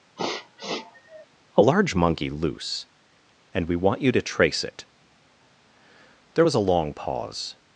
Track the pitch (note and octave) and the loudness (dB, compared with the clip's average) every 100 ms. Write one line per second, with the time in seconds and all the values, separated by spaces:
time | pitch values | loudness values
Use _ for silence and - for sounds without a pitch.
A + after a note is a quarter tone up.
0 | _ - - - - _ - - - - | _ -8 -6 -6 -12 _ -8 -8 -10 -20
1 | _ - - _ _ - A2 F3+ F#3+ F2+ | _ -20 -20 _ _ 4 4 4 0 2
2 | E2+ D#2+ C#2 D2 D#2+ A1 - - - _ | 2 2 -4 -2 -4 -4 -10 -10 -12 _
3 | _ _ _ _ _ G2 E2 F2 F#2+ A2 | _ _ _ _ _ -6 -2 0 0 2
4 | C#3 A2 - - E2 - - - - _ | 2 2 -2 2 2 2 -8 -12 -20 _
5 | _ _ _ _ _ _ _ _ _ - | _ _ _ _ _ _ _ _ _ -20
6 | - _ _ - E3 B2+ F#2+ F2 D2+ C#2 | -20 _ _ 2 2 4 4 2 0 -6
7 | - C2 A1 - - - _ | -8 -8 -8 -10 -12 -14 _